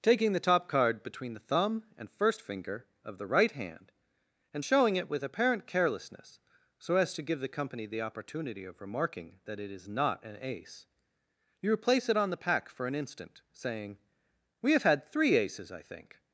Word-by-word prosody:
Taking 225 -2 +5
the 175 - +2
top 180 0 +4
card 115 -6 +3
between 120 -3 -9
the 110 - -18
thumb 215 +5 +1
and - - -13
first 220 +2 +1
finger 95 -3 -8 0.2
of - - -12
the - - -8
right - - +5
hand, - - -11 0.6
and 145 -1 -5
showing 240 - +5
it 180 - -2
with 145 -2 -3
apparent 225 - +1
carelessness, 180 -1 -2 0.4
so 175 - 0
as 185 -1 +3
to 160 - -6
give 160 0 -3
the 135 - -4
company 130 -7 -6
the 110 +1 -5
opportunity 110 -1 -7
of 90 +1 -15
remarking 100 - -5
that 105 -1 -8
it 100 -1 -8
is 95 -1 -14
not 140 +8 0
an 110 -2 -14
ace, 130 -3 -9 0.7
you 205 - +1
replace 245 +3 +3
it 225 - +4
on 205 -2 +3
the 175 - -6
pack 175 - +1
for 125 - -6
an 135 - -3
instant, 145 -4 -9
saying, 105 -5 -7 0.6
"We 280 +6 +5
have 295 - +5
had 145 - +4
three 315 +6 +4
aces, 460 - -2
I - - -11
think. - - -17
145 Hz, 195 wpm, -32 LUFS, -, 0.7 s, Taking